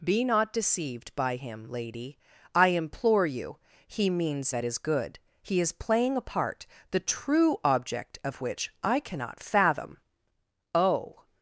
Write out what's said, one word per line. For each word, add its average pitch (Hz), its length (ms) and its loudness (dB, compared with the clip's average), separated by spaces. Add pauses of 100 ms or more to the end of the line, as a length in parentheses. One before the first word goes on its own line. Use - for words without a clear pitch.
be 208 200 2
not 220 300 0
deceived 151 600 -4
by 131 200 -2
him, 117 340 -10
lady, 120 480 -8 (380)
I 185 140 8
implore 180 580 2
you: 113 320 -6 (280)
he 202 220 0
means 151 460 0
that 120 140 -2
is 120 140 -4
good, 135 420 -2 (220)
he 185 180 -2
is 170 140 0
playing 240 440 0
a 240 40 -2
part, - 460 -4 (240)
the - 80 0
true 320 680 2
object 127 580 0
of 135 200 -6
which - 400 -6
I 233 160 0
cannot 143 400 -8
fathom!" - 640 2 (760)
"Oh! 170 480 2 (180)